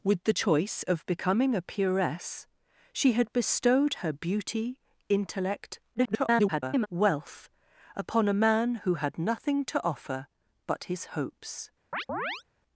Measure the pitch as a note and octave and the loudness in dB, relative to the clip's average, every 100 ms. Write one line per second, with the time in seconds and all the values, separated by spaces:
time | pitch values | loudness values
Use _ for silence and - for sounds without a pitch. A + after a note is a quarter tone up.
0 | F#3+ G3 - G3+ G#3+ D3+ G3+ - - E3+ | 2 2 2 0 2 2 2 -6 -2 -4
1 | - F3 F#3 G#3 C4+ A3 - - F#3+ F#3 | -2 -2 0 2 2 0 -2 -2 0 2
2 | D#3 F3 - - - _ _ _ _ - | 0 -2 -8 -14 -18 _ _ _ _ 2
3 | C4+ A3+ A#3+ B3 - - A#3+ C4 C#4+ - | 2 4 2 0 0 2 4 4 2 0
4 | E3 D3 E3 G#3 - A3 A#3 B3+ _ _ | -4 -4 -2 -2 -2 -4 -4 -8 _ _
5 | _ G3+ F#3+ G#3 F#3 G3+ - - _ - | _ 0 0 -2 -2 -4 -8 -18 _ -2
6 | B3+ - C4+ A#3 G#3 D3+ C3 B3+ G#3 F3 | 0 0 2 4 4 2 -2 -2 -2 2
7 | G3+ D#3 - - - _ _ _ - - | 2 2 -6 -20 -20 _ _ _ -12 -10
8 | F#3+ A#3 G#3 G3+ A3 A3 A#3+ A#3 F#3+ E3 | -2 0 2 4 4 4 0 -2 -2 0
9 | D3 - F3+ A3+ - C#4+ C4+ D4 F3+ C#3+ | -2 -2 -2 -2 0 -2 0 -2 -2 -4
10 | - C3 C#3 _ _ _ - - - F3+ | -6 -8 -8 _ _ _ -6 -6 -4 -8
11 | - D#3 C3+ _ - - - _ _ - | -6 -4 -4 _ -16 -14 -16 _ _ -10
12 | - G4 C#5+ - _ _ _ | -6 -6 -4 -8 _ _ _